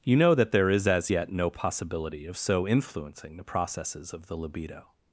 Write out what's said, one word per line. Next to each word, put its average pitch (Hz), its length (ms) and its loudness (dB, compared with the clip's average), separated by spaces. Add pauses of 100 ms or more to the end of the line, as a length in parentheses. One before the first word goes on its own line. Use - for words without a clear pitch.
You 120 120 4
know 170 180 6
that 120 180 4
there 95 180 4
is 101 180 2
as 90 240 2
yet 87 200 0
no 87 220 0
possibility 80 760 -6
of 90 120 -12
so 92 280 0
influencing 82 720 -2
the 90 60 -16
processes - 720 -6
of 80 140 -14
the 82 100 -10
libido. 78 540 -10 (220)